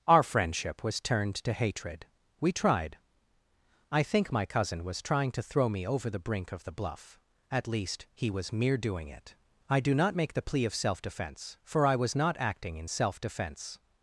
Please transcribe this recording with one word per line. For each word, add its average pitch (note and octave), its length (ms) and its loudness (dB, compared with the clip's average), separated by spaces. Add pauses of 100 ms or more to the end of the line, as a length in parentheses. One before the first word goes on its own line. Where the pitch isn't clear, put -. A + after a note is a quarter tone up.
Our D#3+ 160 10
friendship E2+ 600 -2
was A2 160 -2
turned G2+ 360 0
to - 180 -2
hatred. F#2 520 -4 (340)
We E3+ 120 2
tried F#2+ 460 0 (920)
I D3 120 4
think G#3 300 2
my G#2+ 140 2
cousin F#2 380 0
was F2+ 180 -6
trying C#3 300 0
to A#2+ 100 -4
throw C3 260 2
me F#2+ 180 -2
over B2 240 -2
the G2 100 -4
brink G2 320 -4
of F#2 120 -8
the F2+ 80 -8
bluff E2 480 -8 (320)
at C3 160 0
least A2 460 -4
he A#2+ 160 -2
was F#2+ 220 -4
mere B2 260 2
doing F#2+ 300 -4
it. - 280 -18 (340)
I C#3 100 4
do C3+ 140 2
not E3+ 220 4
make E3 180 -2
the A2 80 0
plea C3 240 0
of G#2 80 -2
self - 280 -2
defense - 600 -10
for D3 220 2
I C3+ 100 4
was A#2+ 200 0
not D#3 220 0
acting G2 400 -4
in E2 100 -8
self - 340 -2
defense. - 580 -8 (240)